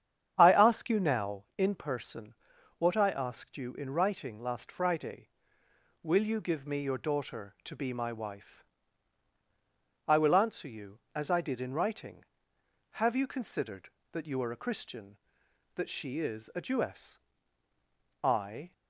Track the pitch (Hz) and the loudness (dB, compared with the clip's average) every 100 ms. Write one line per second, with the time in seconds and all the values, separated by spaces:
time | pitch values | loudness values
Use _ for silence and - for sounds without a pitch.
0 | _ _ _ - 175 - 220 226 - 220 | _ _ _ 8 10 10 8 6 0 0
1 | 175 120 101 101 _ - 196 196 151 123 | 2 2 0 -6 _ 0 0 0 -4 -4
2 | - 131 110 - _ - _ _ 170 214 | -6 -10 -12 -20 _ -20 _ _ 2 4
3 | 202 139 127 - - - 123 123 135 143 | 2 0 -4 -6 -12 -8 -8 -6 -4 0
4 | 196 202 143 107 123 120 - - 180 170 | 0 -2 -8 -6 -6 -6 -8 -2 0 0
5 | 120 - 107 _ _ _ _ _ _ _ | -4 -10 -18 _ _ _ _ _ _ _
6 | 160 185 214 220 175 156 139 143 139 127 | 2 2 2 -2 0 -2 -2 -2 -2 -2
7 | 151 147 135 117 101 _ - 135 135 123 | 0 -2 -2 -10 -12 _ -14 -6 -4 -2
8 | 117 113 107 101 - - _ _ _ _ | -4 -4 -6 -8 -16 -20 _ _ _ _
9 | _ _ _ _ _ _ _ _ _ _ | _ _ _ _ _ _ _ _ _ _
10 | - 156 151 175 220 - 139 110 101 104 | 2 4 6 4 2 -4 -10 -12 -14 -16
11 | _ 151 143 175 151 120 127 139 202 - | _ -8 -2 -2 0 -4 -4 -2 -2 -4
12 | 113 92 - _ _ _ _ _ _ - | -14 -16 -20 _ _ _ _ _ _ -2
13 | 226 240 269 269 - - 120 98 - _ | 0 0 -2 -4 -4 -4 -4 -8 -14 _
14 | _ 170 151 131 120 120 247 - - 120 | _ -8 -4 -2 -2 -4 -4 -4 -6 -10
15 | 101 104 _ _ _ _ _ - 170 - | -14 -20 _ _ _ _ _ -8 -6 -6
16 | 139 139 147 110 - 175 - 262 113 - | -6 -4 -4 -4 -8 -8 -2 0 0 -4
17 | - - _ _ _ _ _ _ _ _ | -14 -16 _ _ _ _ _ _ _ _
18 | _ _ 143 113 101 113 175 _ | _ _ 0 0 -2 -10 -14 _